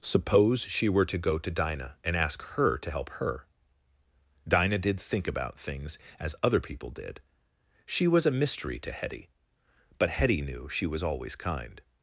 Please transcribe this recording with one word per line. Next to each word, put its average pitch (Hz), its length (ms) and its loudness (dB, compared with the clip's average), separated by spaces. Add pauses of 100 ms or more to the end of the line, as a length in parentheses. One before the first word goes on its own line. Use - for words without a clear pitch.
Suppose 107 600 4
she - 260 0
were 95 160 4
to 95 120 -4
go 80 200 0
to 87 140 -4
Dinah, 78 520 -4
and 87 120 -2
ask 80 260 -2
her 95 380 0
to - 120 -8
help 71 260 -6
her? 64 320 -4 (1000)
Dinah 95 320 4
did 95 200 2
think - 280 -2
about 69 320 -4
things 71 400 -8 (200)
as 80 240 -4
other 120 180 4
people 64 300 -12
did. 50 300 -12 (640)
She - 220 2
was 170 180 6
a 151 60 6
mystery 127 480 0
to - 140 -8
Hetty, - 360 -8 (680)
but 90 120 4
Hetty 117 300 2
knew 65 280 -8
she - 180 -2
was 78 160 -2
always 64 320 -4
kind. 65 460 -6 (220)